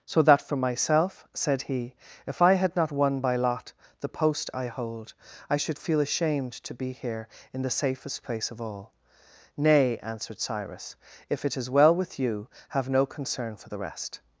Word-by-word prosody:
So 160 - +4
that 145 -1 +9
for 145 - -4
myself," 155 +7 +1
said 140 -4 0
he, 125 -2 -4 0.3
"if - - -7
I 180 +2 +9
had 185 -2 +1
not 165 -3 +2
won 140 -1 +2
by 130 -1 +1
lot 125 0 -1 0.3
the - - -5
post 155 -1 0
I 130 0 -4
hold, 115 -2 -7 0.3
I 145 - +2
should 145 +1 -2
feel 155 -1 0
ashamed 145 -3 0
to - - -9
be 130 +1 -5
here 115 -3 -6 0.3
in 130 - -4
the 130 -2 -1
safest 135 0 -2
place 115 -3 -3
of 120 - -13
all." 105 -4 -8 0.6
"Nay," 145 -5 +5
answered 115 0 -7
Cyrus, - - -5 0.3
"if 145 -1 -2
it 145 - 0
is 130 -2 -4
well 145 +5 +8
with 185 +1 -3
you, 115 -3 -2 0.2
have 135 -2 -2
no 135 +1 +4
concern 130 -5 -5
for - - -18
the - - -7
rest. - - -7
135 Hz, 190 wpm, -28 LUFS, 125-150 Hz, 0.6 s, that